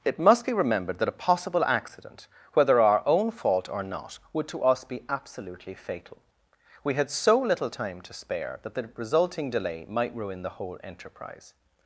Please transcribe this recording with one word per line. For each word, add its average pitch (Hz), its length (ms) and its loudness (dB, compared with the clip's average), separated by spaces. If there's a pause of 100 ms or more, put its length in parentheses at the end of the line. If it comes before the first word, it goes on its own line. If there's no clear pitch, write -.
It 135 140 -2
must 226 300 6
be 254 60 -2
remembered 107 440 0
that - 100 0
a - 40 -4
possible 175 520 0
accident - 640 -6 (260)
whether 135 260 6
our 107 260 6
own 190 260 2
fault 92 380 0
or 98 140 -4
not 85 360 -10 (120)
would 151 180 -4
to - 120 -8
us 127 240 2
be 123 240 -10
absolutely 95 640 -10
fatal. - 460 -10 (640)
We 143 100 -2
had 143 160 0
so 220 300 4
little 180 320 -2
time 92 320 -8
to - 100 -18
spare 73 480 -6
that 107 140 -12
the 113 200 -6
resulting 147 540 0
delay 90 400 -4
might 117 260 -2
ruin 98 280 -8
the 90 80 -4
whole 90 320 -10
enterprise. - 720 -16 (320)